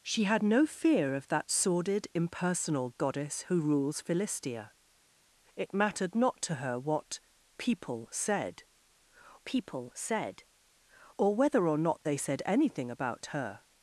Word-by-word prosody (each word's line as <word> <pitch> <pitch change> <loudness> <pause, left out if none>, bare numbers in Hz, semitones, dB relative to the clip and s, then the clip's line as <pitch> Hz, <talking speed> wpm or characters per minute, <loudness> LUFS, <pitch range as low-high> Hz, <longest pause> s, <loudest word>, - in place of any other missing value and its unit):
She 225 - +1
had 215 +1 +3
no 230 +8 +6
fear 290 - +3
of 135 -1 -5
that 155 -2 -1
sordid 195 +2 +3
impersonal 170 -6 -1
goddess 145 +1 -2
who 180 -1 +3
rules 150 -1 +1
Philistia; 140 - -3 0.8
it - - -6
mattered 195 -3 +1
not 250 +2 +3
to 165 -6 -2
her 125 -3 -2
what 155 +4 -3 0.4
"people 125 - -3
said 205 -2 -1 0.8
people 135 - -4
said," 220 -2 -3 0.8
or 205 -3 +4
whether 265 -3 +4
or 155 -2 +3
not 160 0 +1
they 150 -2 0
said 140 0 -2
anything 220 - +2
about 120 - -5
her. - - -6
170 Hz, 135 wpm, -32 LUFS, 140-210 Hz, 0.8 s, no